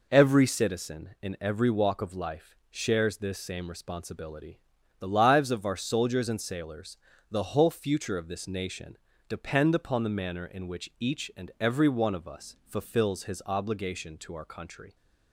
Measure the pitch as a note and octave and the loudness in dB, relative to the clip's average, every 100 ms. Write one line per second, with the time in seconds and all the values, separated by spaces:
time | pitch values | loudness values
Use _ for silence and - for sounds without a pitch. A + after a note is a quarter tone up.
0 | _ C3 C#3 C#3 C3 - G#2+ F2 - D#2+ | _ 8 8 8 6 4 0 0 -8 -12
1 | F2+ - G2 F#2+ G2+ G#2 A#2+ G#2+ G2+ G2 | -12 -10 -8 -4 -4 2 2 4 2 0
2 | G2 F#2 E2 D#2+ - _ _ - - A2 | -6 -6 -8 -8 -16 _ _ -6 0 2
3 | A2 - G2 F#2+ - F2+ F2 E2 - F2 | 2 0 -8 -6 -8 -8 -8 -10 -10 -10
4 | - F2 D#2+ D#2 D2+ - _ _ _ _ | -10 -12 -12 -12 -16 -18 _ _ _ _
5 | F#2+ G#2 A#2+ D3 C3 A#2 G2 F#2 - A2+ | 0 6 8 6 4 -2 -2 -4 -2 0
6 | A#2+ B2+ A#2 A2 - F2+ D#2+ D#2 - - | 2 0 -2 -4 -6 -8 -10 -14 -16 -20
7 | _ _ _ G#2+ F#2 B2 E3 - C#3 D3 | _ _ _ -4 0 4 4 4 -2 -2
8 | - F#2 E2 E2+ - F#2 F#2 - - - | 0 -4 -4 -10 -6 -6 -6 -8 -14 -18
9 | _ _ _ G#2+ - C#3 D3+ E3 - B2 | _ _ _ -8 0 4 4 2 0 -2
10 | A2 G2+ F#2 F2+ F2 F#2+ F2+ F2 - _ | 0 -2 -4 -6 -10 -10 -8 -8 -10 _
11 | A#2+ - - - F2 - A2+ B2+ D3+ A#2+ | -4 -4 -8 -12 -16 -2 0 4 2 4
12 | A2 F#2 E2 C#2 - - _ G#2 - A#2+ | 0 0 -8 -16 -18 -20 _ -8 -2 2
13 | G#2 F#2 - F2+ - G2 G2+ G#2 F#2+ F2+ | 2 0 -8 -10 -4 -4 -2 -4 -4 -6
14 | E2+ D#2 - E2 D#2 - E2+ - - _ | -10 -14 -12 -12 -12 -14 -14 -16 -20 _
15 | _ _ _ | _ _ _